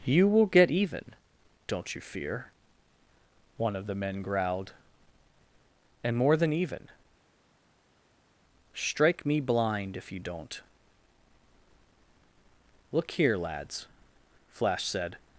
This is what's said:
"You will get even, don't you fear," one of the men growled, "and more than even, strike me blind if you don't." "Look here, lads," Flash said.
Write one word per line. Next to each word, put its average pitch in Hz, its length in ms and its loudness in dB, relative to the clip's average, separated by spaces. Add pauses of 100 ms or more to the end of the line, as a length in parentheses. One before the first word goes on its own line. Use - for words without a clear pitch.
"You 165 240 6
will 214 200 6
get 180 240 8
even, 180 420 -4 (540)
don't - 260 -6
you - 80 -10
fear," 85 460 -8 (1080)
one 113 180 0
of 98 100 -6
the 104 80 -4
men 98 300 -4
growled, 95 500 -2 (1300)
"and 117 140 0
more 135 180 4
than 160 160 0
even, 165 360 -4 (1900)
strike - 520 0
me 151 140 2
blind 110 560 0
if - 160 -10
you 98 60 -8
don't." 87 420 -10 (2250)
"Look 160 200 0
here, 120 260 2
lads," 80 480 -8 (680)
Flash 95 340 -2
said. 87 320 -6 (200)